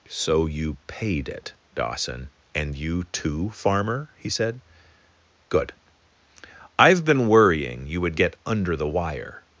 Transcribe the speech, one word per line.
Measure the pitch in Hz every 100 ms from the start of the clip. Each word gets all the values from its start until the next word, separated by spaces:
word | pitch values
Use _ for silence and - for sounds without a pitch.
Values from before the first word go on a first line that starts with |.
| -
"So | - - 80
you | 80 76 78 69 -
paid | - 110 78 64
it, | - - - _
Dawson, | - 58 60 - 64 67 _ _
and | 73 76
you, | 71 80 87
too, | 87 - 78 73 101
Farmer?" | - 104 98 104 123 151 _
he | 104
said. | - 113 123 _ - _ _ _ _ _ _ _
"Good! | 80 64 - _ _ _ _ _ - - - - -
I've | 139 180
been | 156 139 117
worrying | 110 104 80 65 62 69
you | 85
would | 87
get | 80 90 -
under | - 110 90
the | 78 76
wire. | 82 85 67 - - _ _